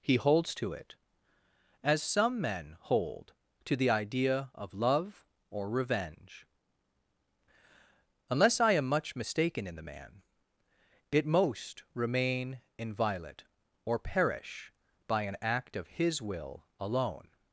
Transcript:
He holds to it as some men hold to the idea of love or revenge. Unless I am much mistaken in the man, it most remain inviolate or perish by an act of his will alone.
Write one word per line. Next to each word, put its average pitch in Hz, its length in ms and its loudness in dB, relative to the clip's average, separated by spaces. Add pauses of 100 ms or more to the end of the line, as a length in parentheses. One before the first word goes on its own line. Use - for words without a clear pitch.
He 131 140 4
holds 147 400 4
to 98 180 -4
it - 220 -12 (880)
as 151 180 2
some 233 400 2
men 87 400 -4
hold 92 520 0 (320)
to 139 120 0
the 123 120 2
idea 127 680 0
of 98 180 -10
love 139 520 0 (260)
or 101 180 -4
revenge. 107 760 -4 (1900)
Unless 180 300 4
I 220 120 6
am 143 140 2
much 147 280 -2
mistaken 123 520 -2
in 85 80 -8
the 80 80 -12
man, 71 400 -14 (880)
it 147 140 4
most 156 580 0 (120)
remain 127 680 -2 (160)
inviolate 104 680 -4 (420)
or 117 140 0
perish - 720 -2 (360)
by 107 160 0
an 101 180 -6
act 120 340 -4
of 92 120 -6
his 165 340 -2
will 82 440 -8 (140)
alone. 107 500 -2 (240)